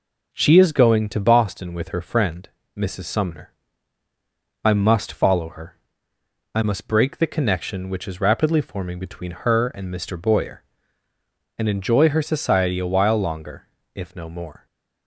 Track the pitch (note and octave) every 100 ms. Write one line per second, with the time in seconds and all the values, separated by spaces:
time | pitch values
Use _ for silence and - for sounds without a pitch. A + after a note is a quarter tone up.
0 | _ _ _ - - E3+ F3+ D3 A#2+ A2
1 | G#2+ G#2+ G2+ A#2+ A2 - F2+ E2+ E2+ A2
2 | - A#2 G2 E2+ - _ _ - G#2 -
3 | F#2+ A2 F#2 D#2 - _ _ _ _ _
4 | _ _ _ _ _ _ A2 G#2 G2+ A2
5 | - - G2 F#2 E2 - E2 _ _ _
6 | _ _ _ _ _ A2+ G#2+ G2+ - G#2+
7 | C3+ - D#3+ - B2 F#2 - F#2 F#2+ F#2+
8 | - F#2 G2 A2 D#3 D#3+ - G2 F2+ F2
9 | F2+ - F2+ E2+ A#2+ A2+ A#2+ - F#2+ F2+
10 | - F2 G#2+ G#2 D#2 A#1+ _ _ _ _
11 | _ _ _ _ _ - A2 G2 F#2+ A#2+
12 | D#3 D3+ D3 D3+ - F#2+ F#2 F#2 F2+ F#2+
13 | G2+ A2+ F2+ D#2+ D#2 C#2+ _ _ _ -
14 | F2 F2 E2 E2+ E2 - _ _ _ _